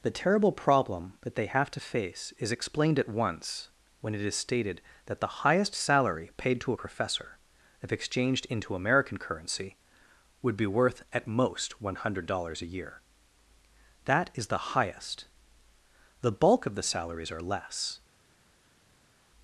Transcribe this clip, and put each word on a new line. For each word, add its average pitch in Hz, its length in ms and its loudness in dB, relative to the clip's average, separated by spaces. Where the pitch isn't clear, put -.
The 120 80 2
terrible 202 400 4
problem 101 680 4
that - 140 -8
they 113 100 0
have 135 260 2
to - 80 -8
face - 600 -4
is 110 120 -2
explained 151 460 2
at 131 120 2
once 104 600 -2
when 107 160 -4
it 101 60 -4
is 101 140 -2
stated 104 460 -2
that - 160 -6
the - 240 -4
highest 185 300 4
salary 104 640 2
paid 127 240 2
to 123 120 0
a 110 40 2
professor, - 640 -6
if - 100 -6
exchanged 127 540 0
into 107 300 -4
American 107 420 2
currency, 85 580 -8
would 120 140 0
be 110 100 2
worth 113 460 2
at - 160 -2
most - 540 0
one 98 140 -4
hundred 95 300 -4
dollars 87 360 -4
a 90 40 -8
year. 87 360 -10
That 147 300 2
is 117 120 -6
the - 240 -2
highest; - 560 -2
the 120 100 2
bulk 196 340 4
of 104 100 -4
the 98 80 -4
salaries 82 480 -4
are 82 100 -8
less. - 580 -6